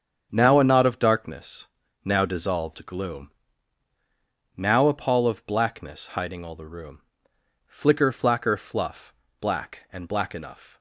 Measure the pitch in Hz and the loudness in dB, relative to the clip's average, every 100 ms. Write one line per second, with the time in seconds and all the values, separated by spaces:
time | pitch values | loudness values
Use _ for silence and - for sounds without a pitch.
0 | _ _ _ 107 123 143 135 131 127 113 | _ _ _ 4 6 6 6 6 4 2
1 | 113 110 - 69 - - - _ _ _ | 2 2 -2 -14 -14 -16 -18 _ _ _
2 | 98 98 95 90 95 87 80 - - 92 | -2 0 0 -2 -2 -2 -4 -10 -12 -8
3 | 95 73 67 _ _ _ _ _ _ _ | -8 -10 -16 _ _ _ _ _ _ _
4 | _ _ _ _ _ - 95 117 147 139 | _ _ _ _ _ -6 0 2 2 0
5 | - 127 120 107 - 107 113 - 73 - | 0 2 0 -2 -4 -2 -2 -4 -14 -12
6 | - - 90 90 85 80 78 85 78 69 | -10 -6 -6 -8 -12 -12 -12 -14 -14 -18
7 | _ _ _ _ _ _ _ - 143 147 | _ _ _ _ _ _ _ 2 4 4
8 | 139 - 123 117 117 104 - 110 82 - | 2 2 0 2 0 -2 -2 -4 -4 -6
9 | - _ _ _ 101 82 - - _ 92 | -20 _ _ _ -4 -4 -6 -20 _ -14
10 | 87 104 92 90 69 - - _ | -4 -4 -4 -8 -12 -18 -20 _